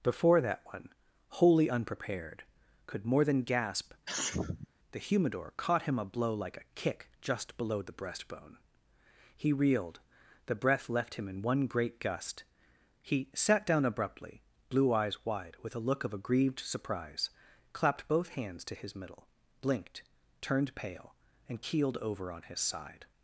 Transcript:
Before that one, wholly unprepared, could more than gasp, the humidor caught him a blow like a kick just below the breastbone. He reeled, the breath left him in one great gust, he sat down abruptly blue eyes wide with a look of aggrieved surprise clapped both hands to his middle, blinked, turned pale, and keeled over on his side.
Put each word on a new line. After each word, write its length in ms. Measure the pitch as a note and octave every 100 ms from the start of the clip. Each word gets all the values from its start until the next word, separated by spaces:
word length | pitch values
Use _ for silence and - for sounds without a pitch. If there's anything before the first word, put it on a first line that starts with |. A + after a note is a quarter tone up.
Before 380 | B2 - E3+ E3+
that 220 | A#2+ -
one, 240 | - F#2+ - _ _ _ _
wholly 400 | - F3 D#3+ D#3
unprepared, 760 | A#2+ A#2 - - F#2+ D#2+ - - _ _ _ -
could 180 | A2+
more 220 | G#2+ C3+ D3
than 160 | C#3
gasp, 520 | A#2+ B2 A2 F#2+ - - - - - - - - - _ _
the 80 | -
humidor 560 | - G3+ D3+ F#2+ D#2+ -
caught 260 | - E3+
him 160 | D#3 B2+
a 60 |
blow 300 | G2 A#2 A#2
like 220 | G#2+ F2+ -
a 80 | -
kick 340 | - D3+ - - _
just 380 | - A#2+ - -
below 240 | A2+ G#2+
the 160 | F#2 -
breastbone. 600 | F#2 E2+ - - D2 - _ _ _ _ _ _ -
He 180 | _ D3+
reeled, 480 | C#3 C#3+ B2 E2+ - _ _ - -
the 100 | -
breath 320 | A2 B2+ C3+ -
left 280 | A#2+ A#2
him 120 | - G2+
in 140 | F#2+
one 240 | A2 C3+
great 340 | C3 A#2+ A#2 -
gust, 440 | G#2 E2+ - - - _ _ _ _ _
he 300 | - C#3 C3
sat 320 | - - G#3
down 200 | - D#3
abruptly 580 | C3 G#2+ G2+ - - - _ _ _
blue 240 | B2+ C3+
eyes 320 | A2 G#2+ -
wide 300 | A2+ G#2 F2 -
with 120 | A2 A#2+
a 80 |
look 180 | A2+ C#3
of 100 | A#2
aggrieved 460 | G#2 - B2+ C3+ C3
surprise 720 | - - - F#2+ D#2 D2 - _ - - _
clapped 340 | - D3+ - -
both 260 | D#3 F3+
hands 300 | - G#2 F2
to 100 | -
his 220 | - G2+ F#2+
middle, 320 | F#2 - _ _ _ _
blinked, 420 | C3 B2 - - - _ _ _
turned 340 | - C3+ C#3
pale, 400 | - G2+ F2 - _ _ _ -
and 160 | A#2+
keeled 380 | - D#3+ C#3 A#2+
over 340 | A2 G2 F2+
on 100 | E2+
his 180 | - F2+
side. 440 | - E2 D2+ - - _